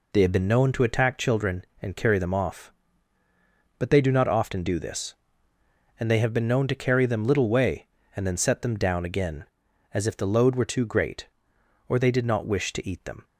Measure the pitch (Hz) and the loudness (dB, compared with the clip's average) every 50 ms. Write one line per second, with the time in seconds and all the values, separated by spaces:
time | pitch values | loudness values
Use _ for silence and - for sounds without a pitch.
0 | _ _ - 104 92 90 90 98 92 98 113 123 135 131 131 - 127 110 - - | _ _ 4 4 4 6 4 2 2 2 2 4 2 2 2 2 0 2 2 2
1 | 131 127 - - - 139 117 104 104 98 90 90 - _ _ _ - 101 87 - | 0 0 0 -2 -2 0 0 0 0 -2 -4 -4 -10 _ _ _ -10 -10 -8 -2
2 | - 117 104 95 90 87 95 98 95 85 - - - - _ _ _ _ _ _ | 0 2 2 2 0 0 -2 -2 -2 -4 -6 -10 -20 -20 _ _ _ _ _ _
3 | _ _ _ _ _ _ _ _ _ _ _ _ _ _ _ _ 127 123 151 147 | _ _ _ _ _ _ _ _ _ _ _ _ _ _ _ _ 0 4 4 4
4 | 131 131 131 131 127 - 92 113 107 - - 95 87 95 90 82 - - - - | 4 4 2 2 2 2 2 0 0 -2 -4 -4 -2 -2 -2 -2 -4 -8 -10 -10
5 | - - - _ _ _ _ _ _ _ _ _ _ _ _ _ _ _ _ _ | -12 -12 -16 _ _ _ _ _ _ _ _ _ _ _ _ _ _ _ _ _
6 | 117 113 113 107 117 113 110 120 117 117 123 135 139 131 139 - - 131 127 127 | -2 0 2 2 2 0 0 -2 0 2 0 0 0 -2 -4 -4 0 0 2 2
7 | 127 120 120 107 107 117 147 147 123 104 110 131 131 98 73 - _ _ _ _ | 2 2 0 -2 0 2 2 2 2 2 2 2 2 0 -2 -4 _ _ _ _
8 | _ _ _ - 98 92 90 87 - - 120 - - 123 117 98 98 92 90 87 | _ _ _ -4 -4 -2 -2 -2 0 -2 -2 -2 -2 -4 -2 0 0 0 0 0
9 | 87 87 92 98 92 85 76 71 - _ _ _ _ _ _ _ _ _ - 110 | -4 -4 -4 -4 -4 -4 -6 -10 -14 _ _ _ _ _ _ _ _ _ -6 -4
10 | 101 107 - - 101 98 104 113 123 131 127 127 113 - - 131 120 107 - 107 | -4 -4 -4 -4 -4 0 2 4 4 2 2 0 -4 -2 -2 -4 -4 0 0 -2
11 | 82 - - - - _ _ _ _ _ _ _ _ _ _ _ _ _ 135 123 | -2 -2 -6 -14 -16 _ _ _ _ _ _ _ _ _ _ _ _ _ -2 0
12 | 131 127 120 127 120 117 110 104 - 107 104 90 - - - - - 95 90 - | 0 2 0 0 0 0 -2 -2 0 -2 -4 -2 -4 -6 -8 -8 -8 -8 -10 -8
13 | _ 65 - - - _ _ | _ -14 -14 -14 -20 _ _